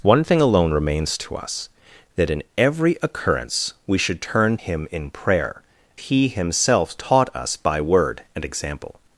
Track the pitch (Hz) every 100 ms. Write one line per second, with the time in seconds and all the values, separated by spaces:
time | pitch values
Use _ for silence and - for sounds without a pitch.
0 | 98 127 160 170 139 98 85 76 76 76
1 | 76 - - - - - - _ - -
2 | _ - 82 76 - - 131 160 165 -
3 | 160 - - 64 60 - - - - 95
4 | - 85 - 110 110 113 - 80 78 85
5 | 73 - - 90 62 - _ _ _ -
6 | - 135 135 - 87 - - 113 82 -
7 | - 131 127 - 64 - - 78 76 90
8 | 71 60 - - 73 - 73 73 - -
9 | _